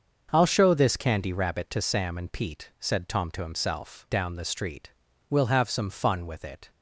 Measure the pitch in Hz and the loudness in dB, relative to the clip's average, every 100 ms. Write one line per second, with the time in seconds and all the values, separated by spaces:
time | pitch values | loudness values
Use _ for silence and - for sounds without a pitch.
0 | _ _ - 156 175 - 190 156 131 - | _ _ 2 4 6 6 6 8 4 4
1 | 131 107 92 90 90 87 - - - 110 | 0 2 0 -2 -2 -2 -4 -4 -2 -2
2 | 90 87 87 - 98 76 - _ - 98 | -2 -4 -8 -6 -6 -8 -18 _ -4 -4
3 | 87 107 85 - 82 78 98 78 - - | -2 -2 -2 -6 -6 -4 -4 -4 -8 -18
4 | - 104 90 87 82 - 95 71 - _ | -4 -2 -2 -6 -8 -6 -6 -8 -18 _
5 | _ _ _ 143 120 131 120 - 101 - | _ _ _ 0 2 0 0 -2 -6 -2
6 | 120 90 85 80 73 67 - _ | 0 0 -6 -10 -12 -14 -20 _